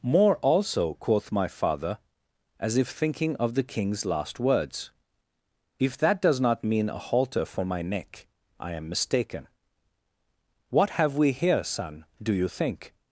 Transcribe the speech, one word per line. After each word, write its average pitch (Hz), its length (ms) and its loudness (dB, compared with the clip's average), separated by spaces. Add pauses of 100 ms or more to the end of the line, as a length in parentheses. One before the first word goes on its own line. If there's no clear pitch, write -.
"More 175 360 6
also!" 135 580 2
quoth - 360 0
my 98 160 2
father, 80 520 -2 (600)
as 110 180 -2
if 127 120 2
thinking 156 460 -4
of 117 200 -2
the 131 80 2
king's 104 420 -4
last 78 340 -4
words. 120 520 -2 (880)
"If 131 180 0
that 190 240 2
does 147 180 4
not 120 240 2
mean 110 260 0
a - 80 -6
halter 123 500 0
for - 200 -4
my 90 160 -4
neck, 90 460 -8 (320)
I 87 140 -8
am 80 160 -8
mistaken. 85 580 -4 (1200)
What 170 220 2
have 147 260 0
we 143 160 4
here, 131 320 0
son, 78 420 -10 (160)
do 104 120 0
you 90 140 2
think?" - 460 -6 (180)